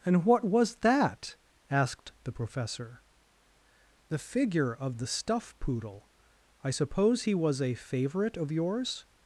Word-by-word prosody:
"And 180 -1 +4
what 240 +1 +7
was 230 +2 +3
that?" 245 +5 +3 0.3
asked 140 -3 0
the 125 - -7
Professor. 120 0 -7 1.1
"The 155 - -2
figure 170 - 0
of 130 0 -6
the 125 +2 -6
stuff 225 +1 -2
poodle. 110 -6 -6 0.5
I 135 - -1
suppose 195 - +2
he 215 -3 +1
was 155 -6 +1
a 125 -2 0
favorite 140 - -2
of 155 -2 -4
yours?" 195 +10 -2
155 Hz, 135 wpm, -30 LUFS, -, 1.1 s, what